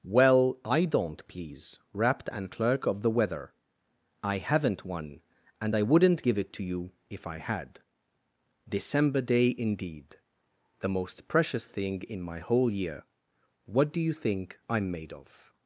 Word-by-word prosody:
"Well, 130 +4 +6
I 165 +4 +3
don't 85 - -1
please!" 85 -5 -9
rapped - - +1
an 95 - -6
Clerk 120 +7 0
of 100 - 0
the 115 - +3
Weather. 110 -6 -1 0.7
"I 100 -1 -1
haven't 145 -4 +1
one! 80 -6 -8 0.4
And 110 0 0
I 105 - +3
wouldn't 165 - +6
give 120 -4 +2
it 95 -1 -3
to 100 - -6
you 90 0 -5 0.2
if - - -12
I - - -7
had! - - -6 0.9
December 145 +6 +1
day, 125 0 +4
indeed! 95 - -5 0.6
The 95 - -2
most 95 -1 -4
precious 155 -8 +2
thing 95 -2 -5
in 100 -5 -8
my 85 -1 -8
whole 120 +8 +2
year! 90 - -5 0.6
What 145 +4 +2
do 170 - -2
you 160 -1 +1
think 105 - -4
I'm 105 -5 0
made 80 -3 -8
of?" - - -20
105 Hz, 155 wpm, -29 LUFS, 90-130 Hz, 0.9 s, Well